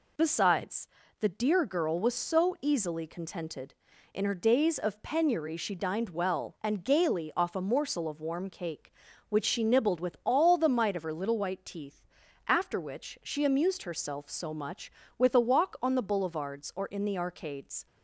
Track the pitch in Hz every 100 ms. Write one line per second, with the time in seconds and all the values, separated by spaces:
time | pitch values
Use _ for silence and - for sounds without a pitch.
0 | _ - 320 - 190 156 - - - _
1 | _ _ 208 - 254 370 240 180 156 170
2 | 220 - - 320 359 - 294 294 190 165
3 | 160 - 165 170 160 - 139 _ _ _
4 | _ - 202 185 220 254 320 311 214 -
5 | - 311 320 190 151 160 - 185 185 208
6 | 220 165 180 156 117 _ 214 208 208 294
7 | 349 185 156 - 175 190 185 254 294 -
8 | 160 151 160 170 190 - 175 151 _ _
9 | - - _ 214 - - 220 254 208 170
10 | 175 - - 262 339 349 302 240 214 175
11 | 160 156 196 226 190 190 - 170 139 _
12 | _ _ _ _ - 294 381 196 151 131
13 | - - - 285 285 269 349 370 175 165
14 | - 143 - - 156 156 143 - - -
15 | - _ 254 247 233 269 370 - 262 262
16 | 190 202 185 160 143 143 - - 196 202
17 | 202 190 175 - 156 143 - - - _